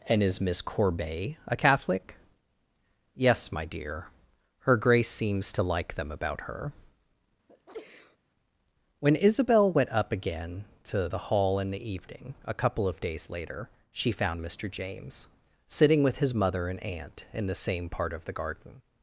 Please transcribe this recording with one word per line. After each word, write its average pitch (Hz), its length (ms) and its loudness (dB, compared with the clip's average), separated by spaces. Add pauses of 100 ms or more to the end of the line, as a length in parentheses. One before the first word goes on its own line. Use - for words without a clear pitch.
"And 107 160 4
is 95 180 2
Miss 90 220 2
Corbet 87 720 -4 (100)
a - 80 -2
Catholic?" - 600 0 (960)
"Yes, 123 380 2
my 80 140 -6
dear; 80 420 -10 (540)
her 131 140 4
Grace 120 360 4
seems 101 420 2
to - 80 0
like 87 320 -2
them 76 180 -8
about 73 300 -8
her." - 320 -10 (2250)
When 147 160 4
Isabel 208 560 4
went 147 200 2
up 110 220 0
again 90 540 -6 (180)
to 92 240 -2
the 95 240 -6
Hall 98 300 2
in 98 100 -2
the 107 200 -8
evening, - 440 -12 (100)
a 113 100 -6
couple 113 340 0
of 87 120 -4
days 80 300 -2
later, 82 400 -10 (220)
she - 180 -2
found 85 320 -2
Mister 85 260 -6
James 98 600 -6 (400)
sitting 151 340 6
with 135 160 2
his 135 160 2
mother 92 360 0
and 92 140 -10
aunt 85 520 -10
in 107 100 -4
the 92 100 -2
same 87 360 4
part 82 240 -6
of 78 100 -14
the - 80 -10
garden. 80 480 -10 (220)